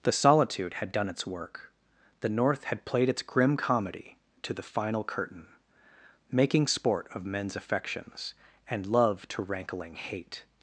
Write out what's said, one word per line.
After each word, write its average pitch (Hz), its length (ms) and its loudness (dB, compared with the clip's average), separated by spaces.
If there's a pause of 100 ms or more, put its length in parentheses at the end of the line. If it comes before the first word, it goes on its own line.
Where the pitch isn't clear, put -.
The 120 80 4
solitude 139 640 4
had 98 160 -6
done 104 180 0
its - 180 -8
work; 90 440 -10 (500)
the 113 80 0
North 123 360 2
had - 200 -4
played 123 220 2
its 127 140 -2
grim 131 340 2
comedy 110 600 -2 (260)
to - 120 -6
the - 80 -6
final 110 400 -2
curtain, - 460 -8 (800)
making 131 380 4
sport - 440 0
of 95 140 -8
men's 98 300 -4
affections - 800 -6 (360)
and 101 160 -4
love 107 420 4
to - 140 -4
rankling 92 540 -8
hate. - 480 -10 (180)